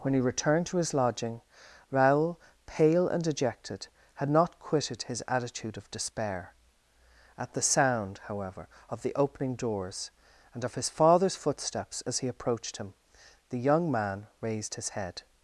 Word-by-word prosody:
When 135 -1 0
he 135 - +4
returned 150 +6 +2
to 185 - -3
his 165 -3 +1
lodging, 120 -3 0 0.5
Raoul, 145 +6 +5 0.3
pale 165 +3 +5
and 170 - -1
dejected, 155 -4 -3 0.3
had 140 +1 -2
not 165 +3 +4
quitted 140 -6 -1
his 125 -3 -6
attitude 120 -4 -3
of 100 - -16
despair. 105 - -5 0.8
At - - -8
the - - -3
sound, 115 -8 +4
however, 100 -3 -8 0.2
of - - -9
the - - -3
opening 140 -2 0
doors, 100 -6 -4 0.4
and 120 - -8
of 125 - -4
his 130 - -1
father's 175 +3 +6
footsteps 145 -3 -3
as 125 - -1
he 130 - -3
approached 120 -2 -4
him, 100 -3 -11 0.6
the 125 - -4
young 150 +6 +3
man 105 -2 -2
raised 110 -1 -4
his - - -4
head. - - -8
125 Hz, 155 wpm, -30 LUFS, 110-150 Hz, 0.8 s, father's